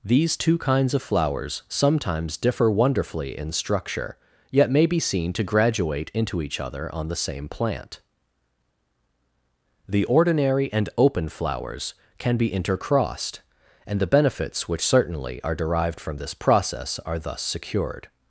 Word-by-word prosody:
These 135 +10 +3
two 165 0 +2
kinds 135 -3 +2
of 135 - 0
flowers 80 - -1
sometimes 85 - +1
differ 120 -2 +2
wonderfully 110 - 0
in 75 +1 -7
structure, 80 -1 -3 0.3
yet 140 -1 +5
may 155 +4 +6
be 170 0 +1
seen 90 - 0
to 110 - -1
graduate 100 -8 +1
into 110 -6 -1
each 75 - -5
other - - -7
on 80 -1 -5
the 85 - -4
same 70 -2 -4
plant. - - -5 1.9
The 100 0 +1
ordinary 135 -3 +3
and 110 -1 0
open 115 - +4
flowers - - -5 0.2
can 120 -1 0
be 115 -1 +1
intercrossed; 95 +8 -1 0.4
and 100 -1 -2
the 95 - +1
benefits 140 -3 +2
which 85 -1 -1
certainly 75 - +2
are - - -1
derived 85 +1 -1
from 75 -2 -7
this 70 -1 -7
process - - +1
are 80 +1 -3
thus 80 - -6
secured. - - -4
105 Hz, 145 wpm, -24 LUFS, 80-135 Hz, 1.9 s, may